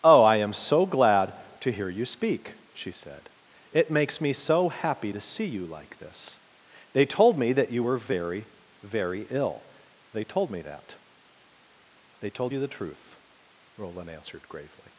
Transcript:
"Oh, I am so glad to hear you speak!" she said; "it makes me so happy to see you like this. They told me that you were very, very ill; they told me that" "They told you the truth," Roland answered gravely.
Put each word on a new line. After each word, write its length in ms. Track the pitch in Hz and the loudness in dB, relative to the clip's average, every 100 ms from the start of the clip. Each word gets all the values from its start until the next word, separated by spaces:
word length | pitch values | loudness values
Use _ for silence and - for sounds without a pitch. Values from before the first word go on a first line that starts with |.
"Oh, 200 | 160 147 | 10 10
I 140 | 110 110 | 10 6
am 160 | 104 | 0
so 320 | 104 - 147 | -4 2 2
glad 480 | 190 139 120 101 95 - - - | 2 4 4 4 2 -6 -20 -6
to 100 | 135 | -4
hear 180 | 104 95 | -4 -6
you 160 | 92 | -6
speak!" 500 | 123 - 226 143 - - - | -8 -4 -4 -4 -8 -20 -20
she 180 | - 95 | -14 -14
said; 380 | - 76 71 - _ _ - _ | -12 -16 -18 -20 _ _ -20 _
"it 200 | 156 156 | 0 2
makes 280 | 151 147 - | 2 0 -2
me 140 | 147 | -2
so 360 | 131 - 160 180 | -2 0 2 2
happy 440 | - 165 139 104 | -2 -4 -4 -6
to 80 | 101 | -8
see 260 | - - 208 | -10 -8 -6
you 200 | 107 87 | -6 -10
like 320 | 78 76 - | -12 -16 -20
this. 420 | 87 - - - _ _ _ - - | -20 -18 -18 -20 _ _ _ -20 -4
They 120 | 131 139 | 2 2
told 320 | - 226 170 | 6 6 6
me 140 | 120 | 2
that 200 | 135 127 | 2 0
you 120 | 120 | 0
were 160 | 120 127 | -2 -2
very, 480 | 110 90 85 92 107 - _ _ | -2 -4 -4 -8 -10 -20 _ _
very 440 | 101 110 90 95 107 | -8 -4 -4 -6 -6
ill; 340 | 131 120 60 - - _ _ _ | -4 -4 -6 -16 -20 _ _ _
they 120 | 110 | -8
told 260 | 110 190 180 | -4 -4 -4
me 100 | 90 | -6
that" 360 | 76 73 - - _ _ _ _ _ _ _ _ _ _ _ _ | -10 -16 -18 -20 _ _ _ _ _ _ _ _ _ _ _ _
"They 100 | 104 | -10
told 240 | - 123 | -6 -6
you 80 | 139 | -4
the 160 | 139 | -6
truth," 420 | - 85 73 - - _ _ _ _ _ - | -8 -12 -12 -20 -20 _ _ _ _ _ -14
Roland 340 | 98 87 85 | -14 -12 -14
answered 380 | 80 - 76 - | -16 -16 -18 -16
gravely. 420 | 78 73 - - | -16 -16 -20 -20